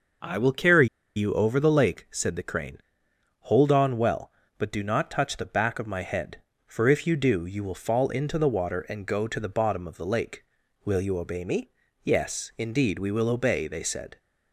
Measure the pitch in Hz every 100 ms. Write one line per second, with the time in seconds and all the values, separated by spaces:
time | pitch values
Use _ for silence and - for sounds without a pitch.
0 | _ _ - 92 131 - 175 170 123 _
1 | _ 104 104 - 107 131 156 151 110 -
2 | - - 104 87 - 85 71 - _ _
3 | _ _ _ _ - 110 143 139 135 117
4 | 113 85 - _ _ _ 104 107 101 120
5 | 165 - 139 - - 101 113 - 110 95
6 | 87 95 - - _ _ _ - 117 147
7 | 170 160 131 95 87 101 98 90 - 117
8 | 135 127 147 160 151 107 90 90 - 107
9 | 95 104 110 - 107 113 110 95 87 -
10 | 85 113 - - _ _ _ _ - 95
11 | 98 90 85 90 90 180 254 _ _ _
12 | - 92 73 - - - 117 131 120 85
13 | 98 107 113 123 131 82 76 80 - -
14 | - - _ _ _